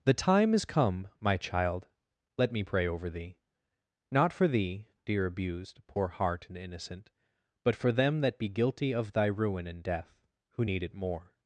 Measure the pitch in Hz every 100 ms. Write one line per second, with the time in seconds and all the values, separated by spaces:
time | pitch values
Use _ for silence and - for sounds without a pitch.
0 | - 131 - 196 220 220 - 160 113 92
1 | 98 _ 104 95 - 90 90 90 - _
2 | _ _ _ - 120 113 95 98 87 85
3 | 87 85 87 - _ _ _ _ _ _
4 | _ 135 165 - 180 120 92 95 107 _
5 | - 104 92 90 90 87 95 - _ 101
6 | 95 - 92 87 - 90 92 87 - 90
7 | - _ _ _ _ _ 123 113 127 117
8 | 139 156 135 - 107 98 123 - 135 117
9 | 107 110 104 101 107 92 87 85 87 85
10 | - _ _ _ _ - 113 95 85 98
11 | 92 85 - _